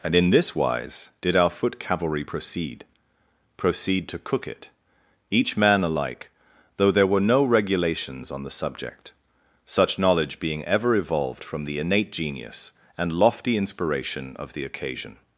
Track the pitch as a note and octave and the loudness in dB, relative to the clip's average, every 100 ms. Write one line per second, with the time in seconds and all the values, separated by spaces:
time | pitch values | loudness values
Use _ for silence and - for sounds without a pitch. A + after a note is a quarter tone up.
0 | E2 F2 F2+ B2+ F3 D#2 C2 A#1+ A#1+ - | 4 4 6 4 4 0 0 -2 -6 -14
1 | - _ F2+ F2+ F2 - B2 - - F2+ | -18 _ 2 4 4 2 -4 -4 -4 -2
2 | E2 D2+ D2 D2 - F2+ D#2 A#1+ - _ | 0 -4 -4 -6 -4 -4 -6 -8 -20 _
3 | _ _ _ _ _ - F#2 E2+ - F#2+ | _ _ _ _ _ -2 0 0 0 -2
4 | E2 E2+ - C3 - - - _ _ _ | -2 -12 -4 -4 -4 -14 -18 _ _ _
5 | _ _ _ A2 - - G#2 G2+ F2 D#2 | _ _ _ 0 2 4 4 6 2 0
6 | C2+ B1 - _ _ _ _ - G2 G2 | -4 -8 -18 _ _ _ _ 2 4 6
7 | F#2+ G2 G2+ B2+ C3+ A2+ G2+ F#2+ E2+ D#2+ | 4 4 4 2 4 2 2 0 0 -2
8 | - C2 - C#2 C#2 - D2 B1+ B1 - | -8 -12 -10 -8 -8 -6 -6 -6 -12 -12
9 | - _ _ _ _ _ - - F2+ - | -20 _ _ _ _ _ -4 2 2 4
10 | F#2+ F2 D#2 - E2 D2+ D2+ G#2 A#2+ A2 | 4 4 2 -2 -4 -4 0 0 2 0
11 | E2 D#2 C2+ B1+ - D#2 D2 D2 E2 G2+ | 0 -2 -2 -6 -10 -8 -4 -4 0 0
12 | G2+ - D2+ C2+ A1+ - - _ _ - | 0 -4 -6 -6 -12 -12 -12 _ _ -6
13 | E2+ E2 G#2+ A2+ B2+ A2 G2 - E2 C#2 | -4 4 4 4 -2 0 -2 -4 -2 -2
14 | B1+ C#2 C2 B1+ C#2 C#2 C2+ - C#2+ B1 | -4 -10 -10 -12 -12 -8 -10 -8 -8 -8
15 | A1+ G#1 _ | -12 -18 _